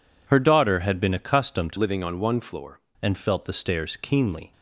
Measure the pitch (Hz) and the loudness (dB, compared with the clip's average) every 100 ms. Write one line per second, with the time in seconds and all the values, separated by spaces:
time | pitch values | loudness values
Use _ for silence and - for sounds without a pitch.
0 | _ _ _ 139 131 156 107 90 92 95 | _ _ _ 4 6 4 4 2 0 0
1 | 98 90 - 139 127 - 82 95 104 98 | 0 0 0 0 0 -4 -4 -2 -2 -2
2 | 87 90 110 120 - 80 69 - _ _ | -4 -2 -2 -2 -4 -14 -14 -20 _ _
3 | 101 95 - 92 - - - 82 78 - | -2 -2 -2 -2 -2 -6 -2 -4 -4 -10
4 | - 143 117 80 - _ | -2 0 0 -4 -12 _